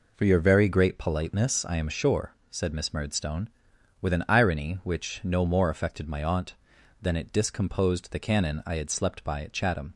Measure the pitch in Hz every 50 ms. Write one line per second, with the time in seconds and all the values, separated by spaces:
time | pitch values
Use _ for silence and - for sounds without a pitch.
0 | _ _ _ _ 101 101 92 87 80 98 95 101 107 98 87 92 92 92 - -
1 | - 90 78 78 80 82 - 98 117 127 - - - 90 87 80 80 78 - -
2 | - 143 110 78 - - _ _ _ _ - - - 82 76 78 - - - 76
3 | 73 71 - - - 76 76 85 107 - _ _ _ _ _ _ _ _ _ _
4 | - 95 87 87 - - 104 117 120 95 80 76 73 78 90 95 - 92 85 80
5 | - - - - - 92 90 90 90 85 87 92 95 82 78 - 90 85 _ -
6 | 78 76 78 73 76 80 90 92 90 - - _ _ _ _ _ _ _ _ _
7 | - 92 85 82 - - - 104 107 - - - 98 87 - - 95 92 90 85
8 | - - - 85 - - 107 104 90 78 73 73 - 87 85 80 76 73 - -
9 | 98 90 - - _ 82 76 73 78 - - - - 92 85 80 73 90 -